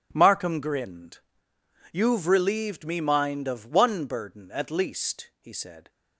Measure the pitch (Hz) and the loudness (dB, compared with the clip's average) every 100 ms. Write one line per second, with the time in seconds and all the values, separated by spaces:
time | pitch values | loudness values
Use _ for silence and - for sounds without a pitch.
0 | _ 151 180 196 180 160 147 143 113 87 | _ 6 6 6 -2 -2 -2 -4 -6 -12
1 | 85 - _ _ _ _ _ _ - 170 | -18 -20 _ _ _ _ _ _ -10 0
2 | 226 233 160 190 180 214 220 185 151 170 | 2 2 4 4 4 0 -4 -6 -6 -4
3 | 151 147 143 143 135 120 113 160 240 196 | 2 2 2 -2 -4 -6 0 4 4 2
4 | 135 123 101 104 92 135 147 165 180 - | -4 -6 -6 -14 -8 -6 -4 -2 -2 -4
5 | - - - _ - 107 95 82 82 _ | -8 -10 -14 _ -16 -14 -14 -16 -20 _
6 | _ | _